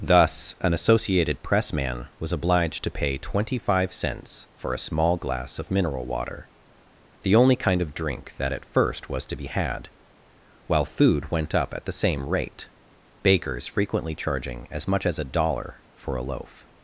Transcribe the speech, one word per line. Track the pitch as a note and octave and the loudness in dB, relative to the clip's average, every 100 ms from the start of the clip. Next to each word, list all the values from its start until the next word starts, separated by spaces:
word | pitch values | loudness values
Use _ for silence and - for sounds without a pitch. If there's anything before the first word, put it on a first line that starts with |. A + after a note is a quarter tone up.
Thus | C#2+ F2+ E2 - - - | 6 6 6 4 0 0
an | F2+ | 0
Associated | E2+ - A2+ - F#2 D#2 C#2+ | 2 4 4 4 2 2 -2
Press | - G2+ - | 0 0 0
man | D2+ C2+ B1 A#1 _ | -2 -4 -6 -10 _
was | D#2 | -4
obliged | D#2+ E2 F2+ E2+ - | -2 2 2 2 -2
to | E2+ | -6
pay | - C#2+ C2+ | -2 -4 -4
twenty | - G2+ G#2+ B2 | -4 -4 -2 -4
five | - F#2 F#2 | 0 0 0
cents | - C#2+ G#1+ - - - | -2 -4 -4 -4 -4 -6
for | - C2+ | -10 -6
a | B1 | 0
small | - D#2 E2 | 0 2 2
glass | F2 C#2 B1+ C2+ - | 0 -2 -4 -4 -8
of | D#2 | -2
mineral | F#2+ E2+ C2+ B1 | 0 0 -2 -4
water, | A#1+ A#1+ - - _ _ _ _ _ _ _ | -4 -6 -10 -16 _ _ _ _ _ _ _
the | F#2+ G#2+ | 4 6
only | C3 B2+ | 6 4
kind | - F#2 | 2 2
of | E2 | 0
drink | - D#2+ B1 - - | -2 -4 -4 -10 -6
that | C2+ | -4
at | C2+ | -4
first | - C3 D#2 - - | -2 0 0 -2 -6
was | C2+ - | -4 -4
to | D2 | -6
be | |
had, | C#2 F#2+ D2+ G#1+ - _ _ _ _ _ _ _ - | -4 -2 -2 -4 -10 _ _ _ _ _ _ _ 0
while | D#2+ D2 | 0 0
food | - C#3+ D2+ - | 4 4 4 0
went | D#2+ D#2 | -2 0
up | E2+ C#2 | -2 -2
at | - | -6
the | - | -4
same | - G2 D2 C#2 | 0 0 0 -2
rate, | F2 B1+ - - _ _ _ _ _ | -2 -2 -10 -16 _ _ _ _ _
bakers | G2 F#2+ - B1+ - | 2 2 0 -4 -4
frequently | - G2+ G#2 D#2 | -2 -2 -2 -4
charging | D2+ - C#2 C2 A#1+ A#1 | -6 -4 -4 -6 -10 -10
as | D2+ F#2+ | -6 -2
much | F#2+ F2+ | 0 0
as | D#2+ | -2
a | |
dollar | C2+ E2 D#2+ B1 - - _ | -2 0 0 -2 -6 -14 _
for | - - B1+ | -12 -6 -4
a | |
loaf. | B1+ C2+ - - - - | -4 -6 -10 -18 -20 -20